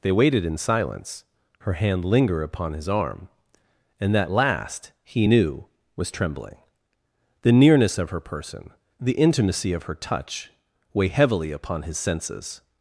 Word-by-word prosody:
They 95 - 0
waited 120 - +4
in 80 -1 -4
silence. 115 +4 -3 0.4
Her 95 - -4
hand 95 -1 -1
linger 110 -5 +3
upon 80 +1 -6
his 75 +5 -9
arm; 105 +1 -3 0.7
and 100 +2 0
that 100 -5 +1
last, - - -1
he 110 -3 0
knew, 105 - +3 0.3
was - - -5
trembling. 65 -4 -6 0.8
The 120 - +5
nearness 135 -4 +7
of - - -4
her - - -6
person, - - -12 0.3
the 130 +1 0
intimacy 120 - +2
of 85 - -6
her - - -7
touch, - - -7 0.4
weigh 95 -2 +1
heavily 95 - +2
upon 75 +2 -7
his 80 -1 -7
senses. 80 -1 -5
100 Hz, 150 wpm, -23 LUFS, 80-120 Hz, 0.8 s, nearness